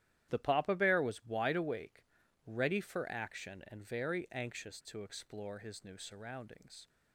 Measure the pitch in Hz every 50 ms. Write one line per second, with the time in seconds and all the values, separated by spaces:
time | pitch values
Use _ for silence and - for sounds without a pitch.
0 | _ _ _ _ _ _ - 120 - - 135 147 151 - 196 175 196 190 185 180
1 | 147 117 107 - _ 113 113 110 117 131 160 175 165 151 120 104 78 - _ -
2 | _ _ _ _ _ _ _ _ _ - 110 117 127 147 185 208 190 - - 180
3 | 147 - - 117 110 - - - - 98 98 95 - - 110 107 101 - 123 117
4 | 127 151 175 180 - - - 131 123 120 - - - 104 - - _ - - 110
5 | 101 98 - - - _ - 104 104 101 101 104 107 110 101 - - 98 95 95
6 | - - 104 101 110 117 127 131 117 - - - - - - - - _ _ _
7 | _ _